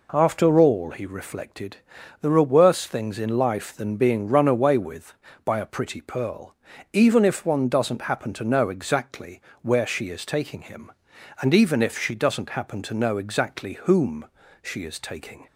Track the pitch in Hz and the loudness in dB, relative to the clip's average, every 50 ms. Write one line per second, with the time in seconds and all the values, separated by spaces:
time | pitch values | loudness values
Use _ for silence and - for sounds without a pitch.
0 | _ - - 147 160 160 - - 175 165 156 160 165 147 113 95 85 82 - - | _ -2 2 2 2 2 2 4 4 4 6 8 6 6 4 0 -4 -8 -10 -10
1 | 98 92 95 92 - - - 95 - - _ - 101 98 - _ _ _ - - | -12 -10 -10 -12 -12 -10 -12 -12 -12 -12 _ -14 -14 -14 -14 _ _ _ -20 -20
2 | - - - _ - 147 156 160 156 123 127 151 175 185 165 - - - - 117 | -20 -20 -14 _ -2 2 4 4 4 6 6 8 8 8 6 2 -6 -6 -6 -6
3 | 110 110 98 110 110 110 113 120 131 123 110 104 - - - - 110 104 107 104 | -4 -4 -6 -4 -4 -2 0 0 0 0 0 -2 -6 -10 -10 -8 -6 -6 0 2
4 | 127 123 117 107 101 101 127 147 147 143 127 113 131 143 143 120 95 80 80 82 | 2 2 2 0 0 2 4 4 4 4 4 4 2 2 2 2 -2 -4 -12 -16
5 | - - _ _ _ - - _ _ - 110 110 95 _ - - 123 - - 82 | -18 -20 _ _ _ -20 -20 _ _ -4 -4 -4 -4 _ -6 -8 -8 -8 -8 -16
6 | - - - 123 123 104 - - - - _ _ _ - - - - _ - 196 | -14 -10 -8 -6 -6 -6 -8 -12 -16 -20 _ _ _ -20 -20 -20 -20 _ 2 4
7 | 226 233 214 240 208 190 175 - - 165 151 139 131 123 135 139 120 - 123 - | 4 6 6 6 4 4 2 0 -2 -2 0 0 0 2 2 0 0 0 -6 -8
8 | - - 131 - - 123 - - 110 113 131 139 120 95 98 95 - - 143 139 | -4 -6 -6 -6 -6 -10 -10 -6 -4 0 0 0 0 0 -4 -10 -4 -2 -2 -2
9 | 131 _ - - 90 87 90 _ _ - - _ - 117 123 123 110 - - - | -2 _ -18 -18 -16 -18 -18 _ _ -20 -20 _ -2 0 0 0 0 -2 -6 -6
10 | 117 90 87 - - - - 151 147 - - 87 - - - - 113 - _ _ | -6 -8 -10 -12 -8 -6 -4 -4 -4 -6 -12 -16 -16 -16 -18 -18 -20 -20 _ _
11 | _ _ _ - - - - - - 131 156 208 226 165 156 117 113 104 - - | _ _ _ -20 -20 -20 -12 -4 0 2 4 4 4 4 2 0 0 0 -2 -6
12 | - - 120 110 147 131 - - 98 - - 131 - - - 101 95 - 110 110 | -8 -8 -4 -2 -2 -2 -2 -2 -10 -8 -8 -10 -8 -8 -10 -12 -10 -6 -4 -2
13 | 120 113 104 101 95 101 - - 123 107 _ - - 98 95 - - - 190 190 | -2 -2 -2 -4 -6 -4 -2 -4 -4 -4 _ -12 -12 -12 -12 -6 0 2 2 4
14 | 139 85 78 76 76 _ _ _ _ _ _ _ _ - - 110 85 78 - - | 2 0 -4 -10 -14 _ _ _ _ _ _ _ _ -12 -10 -10 -10 -10 -12 -14
15 | - - - 80 - - - - - _ _ | -12 -12 -14 -14 -14 -18 -20 -20 -20 _ _